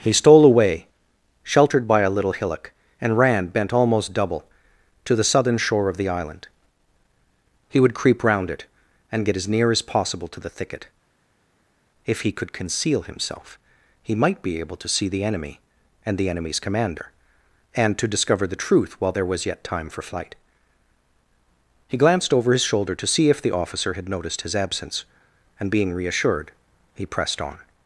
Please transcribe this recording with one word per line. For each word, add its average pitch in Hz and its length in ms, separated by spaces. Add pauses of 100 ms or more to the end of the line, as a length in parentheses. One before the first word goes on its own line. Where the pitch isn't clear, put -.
He 107 100
stole 151 300
away, 113 440 (560)
sheltered 143 440
by 107 140
a 95 80
little 98 220
hillock, 87 420 (280)
and 113 160
ran, 113 300
bent 104 260
almost 117 400
double, 85 320 (580)
to 127 100
the 110 120
southern 123 320
shore 104 320
of 87 80
the 98 100
island. 87 400 (1200)
He 135 140
would 123 120
creep 120 300
round 101 260
it - 160 (460)
and 110 140
get 101 100
as 92 120
near 113 240
as 110 100
possible 90 480
to - 100
the 85 100
thicket. - 380 (1200)
If - 160
he 104 100
could - 200
conceal 113 500
himself, - 580 (420)
he 110 140
might 156 260
be 85 160
able 80 200
to - 100
see - 200
the 95 160
enemy 82 360 (440)
and 101 140
the 95 100
enemy's 85 320
commander, 101 520 (640)
and 107 220
to 120 100
discover 104 400
the 92 80
truth - 420
while 92 140
there 95 140
was 90 200
yet 92 180
time 82 240
for - 140
flight. - 320 (1500)
He 127 100
glanced 160 360
over 123 180
his 123 120
shoulder 95 320
to - 100
see 151 240
if 139 100
the 107 140
officer 90 400
had 92 160
noticed 85 320
his 107 140
absence, - 480 (560)
and 101 100
being 98 240
reassured, 87 580 (400)
he 95 140
pressed - 340
on. 73 200 (260)